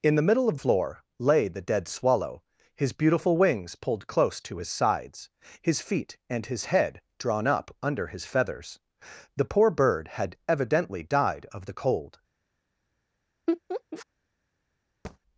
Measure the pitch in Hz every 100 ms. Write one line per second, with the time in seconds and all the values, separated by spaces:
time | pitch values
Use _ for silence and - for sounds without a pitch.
0 | 151 151 160 233 247 147 127 98 73 78
1 | _ _ 120 151 101 92 90 104 87 -
2 | 127 120 76 64 _ _ _ - 135 -
3 | 156 160 185 165 190 113 87 - - 107
4 | - - 127 - - 87 87 - 117 87
5 | 65 - - _ - - - 147 - 185
6 | - - _ 120 107 120 - 185 85 67
7 | _ _ 117 107 117 123 - - 139 131
8 | 85 95 - 131 107 64 - - _ _
9 | - - - - 135 202 220 143 131 82
10 | 80 - 98 - - 156 120 151 170 95
11 | 80 143 117 73 - 101 92 - 135 110
12 | 71 - _ _ _ _ _ _ _ _
13 | _ _ _ _ - 339 _ - _ -
14 | - _ _ _ _ _ _ _ _ _
15 | - - _